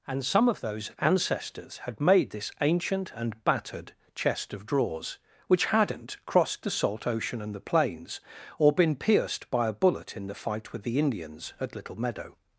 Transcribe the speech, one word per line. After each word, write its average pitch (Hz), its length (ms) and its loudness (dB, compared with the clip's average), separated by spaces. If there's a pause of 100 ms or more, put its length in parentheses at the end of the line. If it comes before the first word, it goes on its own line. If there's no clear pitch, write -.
And 135 180 -2
some 240 240 6
of - 120 -2
those 107 380 -6
ancestors - 800 0
had - 220 -8
made 160 300 4
this - 280 -8
ancient 175 540 0
and 113 300 -6
battered 113 500 -2 (220)
chest - 380 -2
of 104 140 -10
drawers 98 520 -2 (300)
which 180 180 4
hadn't 139 500 0 (100)
crossed - 360 2
the - 80 -4
salt - 380 -2
ocean 113 340 -4
and 107 140 -6
the 95 40 -8
plains 104 600 -2 (380)
or 151 140 8
been 160 240 4
pierced 131 540 0
by 120 180 2
a 110 60 -2
bullet 113 420 2
in 101 120 -6
the 98 60 -6
fight - 380 -6
with 107 120 -8
the 123 160 0
Indians 85 600 -2
at 131 140 -6
Little 98 260 -8
Meadow. 113 380 -6 (200)